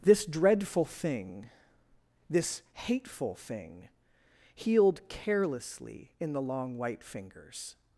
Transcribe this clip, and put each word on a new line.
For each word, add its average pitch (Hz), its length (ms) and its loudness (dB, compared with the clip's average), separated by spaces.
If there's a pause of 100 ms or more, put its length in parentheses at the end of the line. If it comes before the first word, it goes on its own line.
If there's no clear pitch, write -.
This 202 220 8
dreadful 185 600 4
thing, 104 640 -6 (760)
this - 460 -2
hateful - 640 -4
thing, 87 540 -12 (680)
healed 208 540 4
carelessly 139 1120 -6
in 156 120 -4
the 139 80 -2
long 127 380 -6
white 120 240 -6
fingers! - 720 -14 (220)